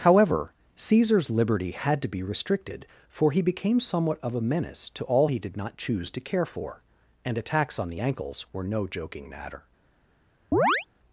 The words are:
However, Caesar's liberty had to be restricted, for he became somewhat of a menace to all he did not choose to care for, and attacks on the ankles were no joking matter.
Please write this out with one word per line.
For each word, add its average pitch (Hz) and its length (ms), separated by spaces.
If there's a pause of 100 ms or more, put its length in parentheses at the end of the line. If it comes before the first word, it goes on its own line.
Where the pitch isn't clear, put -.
However, 175 500 (260)
Caesar's 214 520
liberty 107 420
had 143 300
to 127 60
be 92 160
restricted, - 640 (200)
for - 220
he 165 140
became 190 360
somewhat 165 440
of 120 100
a 120 80
menace 135 540
to - 80
all 131 240
he 139 140
did 98 180
not 104 200
choose 92 340
to 127 100
care 180 240
for, - 380 (420)
and 120 120
attacks 147 440
on 90 80
the 85 120
ankles 101 540
were 95 100
no 101 240
joking 80 400
matter. 71 400 (1500)